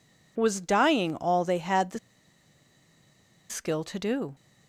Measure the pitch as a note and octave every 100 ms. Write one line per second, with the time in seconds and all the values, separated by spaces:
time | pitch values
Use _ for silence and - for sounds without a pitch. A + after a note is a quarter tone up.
0 | _ _ _ - A3+ G3 F3 G3+ D4 C#4+
1 | E3+ D#3 F3 F3+ F3 F3 E3+ F#3+ F#3 A3
2 | _ _ _ _ _ _ _ _ _ _
3 | _ _ _ _ _ - - D#3 D#3+ G3
4 | G3+ C4+ D#3+ C#3 _ _